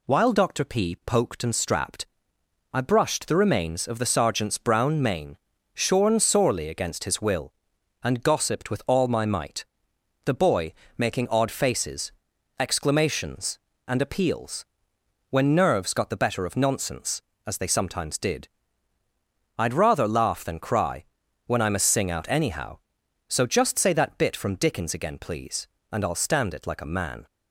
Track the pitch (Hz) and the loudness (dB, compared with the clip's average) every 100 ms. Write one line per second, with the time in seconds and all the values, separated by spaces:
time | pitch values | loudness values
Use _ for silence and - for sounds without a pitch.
0 | - 143 240 214 185 - 139 120 87 87 | 2 2 4 4 2 0 -4 -2 -2 -4
1 | - 123 120 - 120 - - 90 65 - | 0 0 0 -4 -4 -2 0 0 0 -8
2 | - _ _ _ _ _ _ 127 131 214 | -16 _ _ _ _ _ _ -4 4 4
3 | 170 - - 170 208 120 82 82 - 117 | 4 -2 0 2 4 2 0 -4 -6 -4
4 | 120 139 117 107 107 - - 110 135 156 | 0 2 2 0 -4 -2 2 2 2 2
5 | 123 85 73 71 _ _ _ - - 190 | 0 -2 -8 -16 _ _ _ -4 2 4
6 | 208 226 - 202 175 95 76 82 87 80 | 4 4 4 4 4 2 -4 -4 -6 -4
7 | - - 107 90 69 _ _ _ _ _ | -6 -2 0 0 -4 _ _ _ _ _
8 | 120 123 151 151 - - - 104 - 127 | -2 0 2 2 0 -4 -4 -6 2 2
9 | 127 113 107 98 73 - - _ _ _ | 4 2 2 -2 -4 -12 -16 _ _ _
10 | _ _ - 131 185 101 80 _ - - | _ _ -4 2 4 4 -2 _ -18 -2
11 | 117 131 123 113 113 - 135 117 - 69 | -2 0 0 2 0 0 0 0 -4 -8
12 | - _ _ _ _ - 131 - 143 147 | -12 _ _ _ _ -6 -2 0 2 2
13 | 156 - 78 65 - - _ _ - 123 | 2 0 -6 -8 -8 -10 _ _ -4 -2
14 | 139 - 170 67 67 - - _ _ _ | -2 0 0 0 -6 -14 -14 _ _ _
15 | _ _ _ 135 139 160 185 107 90 - | _ _ _ 2 4 4 4 2 0 -4
16 | 110 104 120 - 90 123 135 131 - 62 | -4 -2 -2 0 -4 0 0 -2 -8 -8
17 | - - _ _ - - 92 - 95 92 | -8 -8 _ _ -10 -6 -2 -2 -2 -6
18 | 80 - 101 65 - _ _ _ _ _ | -6 -4 -4 -4 -10 _ _ _ _ _
19 | _ _ _ _ _ - 117 135 214 190 | _ _ _ _ _ -2 0 4 4 4
20 | 107 113 110 85 - 82 - 117 82 65 | 2 2 2 0 -8 -10 -2 0 0 -4
21 | _ _ _ _ - 120 107 101 - 120 | _ _ _ _ -2 0 2 2 2 2
22 | 92 85 - 147 143 78 55 - _ _ | 0 -2 -2 -2 -2 -4 -10 -14 _ _
23 | _ _ _ - 123 240 254 - 202 156 | _ _ _ -2 2 2 0 0 0 2
24 | 139 _ 147 - 107 95 160 - 85 82 | 0 _ -2 0 -4 0 0 0 -6 -6
25 | 80 71 - 78 65 - - _ _ 107 | -8 -8 -8 -8 -6 -10 -10 _ _ -4
26 | 95 85 - 151 107 76 - 78 71 90 | -4 -2 0 0 0 -4 -8 -8 -4 -4
27 | 82 58 - _ _ | -4 -10 -16 _ _